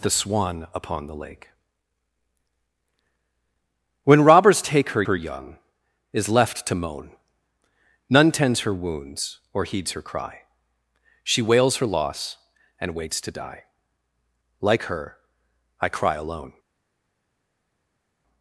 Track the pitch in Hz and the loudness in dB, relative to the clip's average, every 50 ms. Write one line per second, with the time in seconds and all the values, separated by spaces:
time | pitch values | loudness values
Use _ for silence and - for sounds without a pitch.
0 | - 101 - - - 98 104 107 98 90 85 82 80 - - 90 - - 85 76 | -2 -2 -2 -2 -2 -2 -2 0 0 -2 -4 -8 -12 -10 -12 -12 -8 -6 -8 -8
1 | 73 73 78 76 73 71 71 _ - _ _ _ _ _ _ _ _ _ _ _ | -8 -10 -12 -12 -14 -14 -16 _ -20 _ _ _ _ _ _ _ _ _ _ _
2 | _ _ _ _ _ _ _ _ _ _ _ _ _ _ _ _ _ _ _ _ | _ _ _ _ _ _ _ _ _ _ _ _ _ _ _ _ _ _ _ _
3 | _ _ _ _ _ _ _ _ _ _ _ _ _ _ _ _ _ _ _ _ | _ _ _ _ _ _ _ _ _ _ _ _ _ _ _ _ _ _ _ _
4 | _ 139 143 151 147 151 160 180 196 214 170 - - - 147 143 135 - - 113 | _ 6 8 8 10 10 10 10 8 6 4 4 -2 0 0 0 0 0 -2 -2
5 | 98 92 98 90 82 78 67 67 65 69 76 _ _ _ _ _ _ _ _ _ | 0 0 -2 -4 -4 -10 -12 -12 -14 -18 -20 _ _ _ _ _ _ _ _ _
6 | _ _ - 110 98 101 107 120 117 - - - - - - 90 87 82 76 67 | _ _ -6 -4 -2 2 2 2 2 2 -2 -12 -6 -6 -6 -4 -6 -8 -10 -12
7 | 69 76 - _ _ _ _ _ _ _ _ _ _ _ _ _ _ _ _ _ | -16 -18 -20 _ _ _ _ _ _ _ _ _ _ _ _ _ _ _ _ _
8 | _ _ 127 139 151 165 - - 147 127 120 - - 110 98 90 90 87 80 73 | _ _ 4 6 6 6 4 2 0 0 0 0 -2 -4 -4 -4 -4 -6 -6 -8
9 | 69 71 71 - - - - _ _ _ _ 101 90 - - 98 85 - - - | -10 -12 -12 -12 -12 -12 -12 _ _ _ _ -6 -6 -4 -6 -6 -6 -6 -10 -10
10 | - - - 80 - - - - _ _ _ _ _ _ _ _ _ _ _ _ | -12 -10 -10 -10 -10 -10 -14 -18 _ _ _ _ _ _ _ _ _ _ _ _
11 | _ _ _ _ _ - - 127 113 104 117 123 127 135 - - 135 110 92 80 | _ _ _ _ _ -4 -4 -2 2 4 4 4 4 2 0 -2 -2 -2 0 -2
12 | 76 69 - - - - - _ _ _ _ _ _ _ _ _ 92 90 85 82 | -2 -2 -6 -8 -12 -12 -12 _ _ _ _ _ _ _ _ _ -10 -8 -6 -8
13 | 80 78 - - - 87 76 - - 69 - - _ _ _ _ _ _ _ _ | -8 -8 -8 -8 -10 -10 -12 -12 -14 -14 -16 -20 _ _ _ _ _ _ _ _
14 | _ _ _ _ _ _ _ _ _ _ _ _ - 101 113 113 - - 90 80 | _ _ _ _ _ _ _ _ _ _ _ _ 0 0 0 0 -2 -6 -8 -8
15 | 71 - - _ _ _ _ _ _ _ _ _ _ _ _ _ - 87 - - | -10 -14 -18 _ _ _ _ _ _ _ _ _ _ _ _ _ -4 -4 -4 -2
16 | 104 90 78 76 78 80 82 82 69 65 _ _ _ _ _ _ _ _ _ _ | -2 -2 -2 -2 -6 -8 -10 -10 -12 -16 _ _ _ _ _ _ _ _ _ _
17 | _ _ _ _ _ _ _ _ _ _ _ _ _ _ _ _ _ _ _ _ | _ _ _ _ _ _ _ _ _ _ _ _ _ _ _ _ _ _ _ _
18 | _ _ _ _ _ _ _ _ | _ _ _ _ _ _ _ _